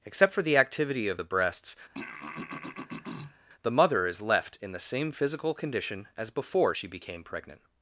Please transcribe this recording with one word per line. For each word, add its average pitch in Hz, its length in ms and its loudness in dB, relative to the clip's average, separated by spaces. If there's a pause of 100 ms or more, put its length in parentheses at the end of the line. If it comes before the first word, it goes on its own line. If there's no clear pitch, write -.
Except 190 300 4
for 202 80 0
the 156 160 4
activity 135 500 2
of 92 120 0
the 90 80 -6
breasts, 90 520 0 (1900)
the 117 80 0
mother 127 360 6
is 90 140 -2
left 107 400 2
in 98 100 -8
the 90 80 -8
same 147 320 -4
physical 151 420 -2
condition 104 540 -6 (100)
as 113 140 -6
before 131 440 2
she - 140 -4
became 87 380 -12
pregnant. 78 380 -12 (200)